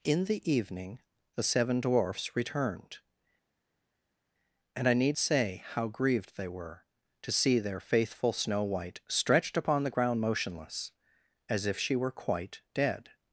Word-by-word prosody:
In 155 Hz, +5 st, +2 dB
the 215 Hz, +1 st, -2 dB
evening 95 Hz, -7 st, -3 dB, 0.4 s
the -, -, -3 dB
seven 125 Hz, 0 st, +4 dB
dwarfs 120 Hz, -7 st, 0 dB
returned; 125 Hz, +2 st, -4 dB, 1.7 s
and 125 Hz, 0 st, 0 dB
I 125 Hz, -, +7 dB
need 135 Hz, +4 st, +2 dB
say 120 Hz, -, +3 dB
how 115 Hz, -1 st, -4 dB
grieved 120 Hz, -2 st, -1 dB
they 95 Hz, -, -6 dB
were 90 Hz, 0 st, -12 dB, 0.4 s
to -, -, -7 dB
see 125 Hz, -2 st, +6 dB
their 100 Hz, -3 st, -5 dB
faithful 115 Hz, +1 st, 0 dB
Snow 105 Hz, -1 st, 0 dB
White 95 Hz, -3 st, -5 dB
stretched -, -, +3 dB
upon 145 Hz, -2 st, +1 dB
the 140 Hz, -, -2 dB
ground 120 Hz, -2 st, 0 dB
motionless, 95 Hz, -7 st, -3 dB, 0.6 s
as 105 Hz, -1 st, -1 dB
if 100 Hz, -1 st, -2 dB
she 135 Hz, -, +1 dB
were 130 Hz, +1 st, -1 dB
quite -, -, -5 dB
dead. -, -, -1 dB
115 Hz, 145 wpm, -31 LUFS, 100-130 Hz, 1.7 s, I